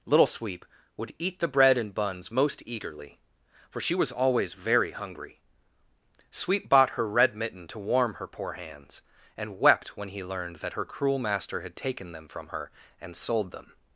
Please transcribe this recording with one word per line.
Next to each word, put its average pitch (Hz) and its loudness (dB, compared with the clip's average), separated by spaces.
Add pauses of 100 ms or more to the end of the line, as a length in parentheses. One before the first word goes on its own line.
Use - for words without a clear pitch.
Little 147 6
Sweep 98 -4 (320)
would 107 -6
eat 180 -4
the 170 0
bread 135 6
and 107 -4
buns 92 -2
most 135 2
eagerly, 78 -10 (500)
for - -6
she 165 0
was 175 2
always 123 2
very 98 2
hungry. 82 -10 (880)
Sweep - -2
bought 135 6
her 117 -2
red 117 4
mitten 107 -6
to - -10
warm 110 2
her - -8
poor 90 -6
hands, 78 -12 (360)
and 107 -8
wept 131 4
when 101 -6
he 98 -6
learned 90 -4
that 92 -6
her 101 -2
cruel 139 0
master 101 -2
had 87 -10
taken 113 -6
them 80 -12
from 82 -10
her 78 -8 (280)
and 87 -10
sold 107 0
them. - -14 (220)